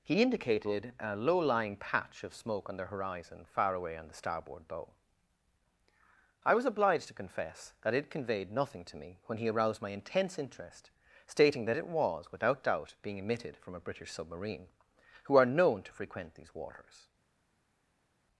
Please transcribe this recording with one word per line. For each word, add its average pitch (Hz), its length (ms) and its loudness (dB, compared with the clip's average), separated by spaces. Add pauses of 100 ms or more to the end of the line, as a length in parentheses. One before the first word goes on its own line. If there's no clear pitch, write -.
He 170 180 2
indicated 113 760 0
a 104 160 -2
low 135 220 2
lying 113 400 2
patch - 460 -4
of 95 100 -10
smoke 107 360 -6
on 95 80 -6
the 92 80 -4
horizon 90 600 -8
far 101 300 2
away 87 220 -4
on 80 100 -12
the 80 80 -18
starboard 80 520 -6
bow. - 260 -8 (1500)
I 165 120 6
was 240 100 2
obliged 202 440 2
to - 40 -16
confess - 720 -8
that 110 100 2
it 147 160 0
conveyed 107 420 -2
nothing 113 340 -2
to - 120 -14
me, 82 300 -14
when 117 100 -4
he 113 100 0
aroused 110 340 2
my 101 100 -4
intense 180 480 -2
interest 120 500 -10 (380)
stating 135 380 6
that 117 120 2
it 165 100 -4
was, 120 460 -2
without 117 320 2
doubt, 85 380 0
being 101 160 -8
emitted 101 400 -4
from - 160 -14
a 87 60 -10
British - 300 -10
submarine, 87 580 -8 (560)
who 139 120 4
are 131 100 12
known 127 360 4
to - 100 -18
frequent 92 420 -10
these 76 200 -20
waters. - 560 -14 (1300)